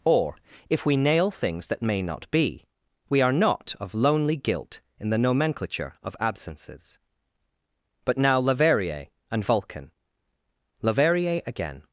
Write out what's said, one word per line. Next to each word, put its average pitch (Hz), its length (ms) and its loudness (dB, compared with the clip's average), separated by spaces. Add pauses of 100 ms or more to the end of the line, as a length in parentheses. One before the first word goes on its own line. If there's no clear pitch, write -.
Or, 107 320 2 (340)
if 160 160 -2
we 143 120 2
nail 160 340 2
things 87 360 -4
that - 140 -4
may 107 200 0
not 87 300 -6
be, 139 340 0 (440)
we 139 120 4
are 127 120 4
not 165 460 0
of 98 140 -8
lonely 147 420 2
guilt 101 440 -4 (200)
in 107 100 -4
the 110 80 2
nomenclature 127 880 0
of - 160 -8
absences - 760 -6 (1080)
But 123 120 0
now 135 240 4
Leverrier 123 680 0 (220)
and 110 160 -2
"Vulcan." 87 480 -2 (880)
Leverrier 170 640 2
again. 76 380 -6 (100)